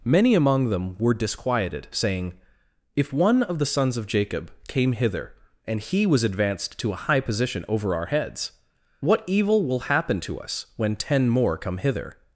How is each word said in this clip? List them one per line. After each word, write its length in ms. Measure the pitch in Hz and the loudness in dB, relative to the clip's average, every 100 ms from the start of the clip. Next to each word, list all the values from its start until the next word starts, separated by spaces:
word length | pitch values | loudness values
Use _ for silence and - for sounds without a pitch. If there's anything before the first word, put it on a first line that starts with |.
Many 300 | 117 165 247 | 4 4 6
among 360 | 202 139 135 123 | 6 4 4 2
them 280 | 92 92 92 | 0 -2 0
were 160 | 117 | 2
disquieted, 760 | 113 107 - 127 120 92 71 - | 2 -2 -4 -2 0 -2 -6 -8
saying, 420 | - 107 92 90 - _ _ _ _ _ | -4 -2 -2 -4 -8 _ _ _ _ _
"If 180 | - 139 | -4 -2
one 300 | 135 190 254 | 2 4 4
of 160 | 240 170 | 0 -2
the 80 | 143 | -2
sons 300 | - 131 120 | 0 0 -2
of 100 | 104 | -2
Jacob 440 | 107 104 82 85 - - | 0 0 -4 -8 -16 -6
came 260 | 135 127 | 0 0
hither, 420 | 113 120 87 60 - _ _ - | 2 0 -2 -8 -16 _ _ -6
and 120 | 110 | -6
he 280 | - 190 214 | -2 0 4
was 160 | 135 | 4
advanced 560 | 110 95 101 95 - - | 2 0 -2 -2 -8 -6
to 120 | 113 | -6
a 100 | 90 | -4
high 180 | - 143 | 0 0
position 440 | - 104 123 90 - | 0 -2 -2 -4 -2
over 260 | 110 101 | -2 0
our 140 | 85 85 | -2 0
heads, 440 | 147 107 - - _ _ _ _ _ | -2 -2 -8 -10 _ _ _ _ _
what 240 | 143 220 - | 0 0 2
evil 360 | 196 202 220 | 0 4 2
will 180 | 147 127 | 2 -2
happen 380 | - 143 - 101 | 0 0 0 -2
to 180 | - 80 | -2 -8
us 280 | - - - | -8 -12 -12
when 200 | - 107 | -4 -2
ten 340 | 107 - 143 123 | -2 0 2 4
more 280 | 120 113 80 | 4 2 0
come 200 | 98 92 | -4 -2
hither?" 400 | 139 101 - - _ | -2 -2 -8 -16 _